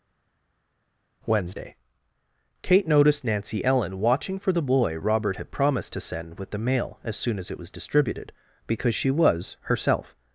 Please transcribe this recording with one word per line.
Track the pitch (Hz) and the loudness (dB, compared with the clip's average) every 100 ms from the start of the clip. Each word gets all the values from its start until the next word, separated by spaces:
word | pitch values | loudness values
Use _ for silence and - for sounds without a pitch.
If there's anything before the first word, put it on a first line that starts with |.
| _ _ _ _ _ _ _ _ _ _ _ _ | _ _ _ _ _ _ _ _ _ _ _ _
Wednesday | - 110 87 - - - _ _ _ _ _ _ _ _ | 0 0 0 -8 -12 -16 _ _ _ _ _ _ _ _
Kate | - 185 160 | 2 2 6
noticed | 147 147 143 | 6 6 4
Nancy | 120 107 - 104 | 0 -2 -2 -2
Ellen | 127 135 90 95 | 2 2 0 0
watching | 110 135 - 190 | 0 0 -2 -2
for | - | 0
the | 170 | 0
boy | 135 135 101 80 | 2 2 2 0
Robert | 98 110 104 | 0 0 0
had | 92 - | -4 -8
promised | - 139 127 - | 0 0 0 -4
to | 95 | -6
send | - 82 82 82 | -4 -6 -8 -10
with | 98 | -6
the | 104 | -2
mail | 117 131 71 - | 0 0 -2 -6
as | 117 - | -6 -2
soon | 123 104 | -2 -2
as | 92 | -4
it | 92 | -8
was | 87 | -10
distributed, | - - 147 127 - - - _ _ - | -10 0 2 2 -4 -10 -18 _ _ -4
because | 117 120 | 0 0
she | - 131 | 0 0
was, | 143 151 85 90 - | 4 2 2 -6 -14
herself. | - 120 - 110 - _ _ | -4 -2 2 0 -4 _ _